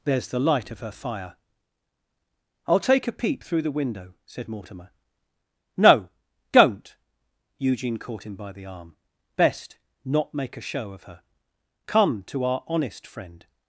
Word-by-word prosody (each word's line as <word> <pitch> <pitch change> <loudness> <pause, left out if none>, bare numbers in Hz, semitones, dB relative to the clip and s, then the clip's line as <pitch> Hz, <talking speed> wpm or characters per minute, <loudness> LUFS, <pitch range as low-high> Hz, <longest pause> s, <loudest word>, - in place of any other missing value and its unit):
'There's 135 -4 -1
the 125 - -3
light 135 -5 +1
of 115 - -12
her 110 0 -9
fire.' 100 -6 -9 1.3
'I'll - - +4
take 265 +4 +3
a - - 0
peep 250 +4 -4
through 165 -2 -1
the 155 -2 -4
window,' 100 -10 -5
said 120 -2 -11
Mortimer. 95 -4 -12 0.8
'No, - - +7 0.4
don't!' - - +6 0.6
Eugene 125 -3 -2
caught 110 -3 -11
him 105 -2 -10
by 100 0 -11
the 95 0 -15
arm. 85 -4 -14 0.4
'Best, - - +1 0.3
not 150 +3 -1
make 135 -3 -6
a - - -11
show 115 -8 -6
of 95 - -17
her. - - -18 0.6
Come 100 -4 +2
to 130 +3 -6
our 125 +1 -1
honest 160 -8 -4
friend. 85 -2 -15
120 Hz, 155 wpm, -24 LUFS, 95-140 Hz, 1.3 s, No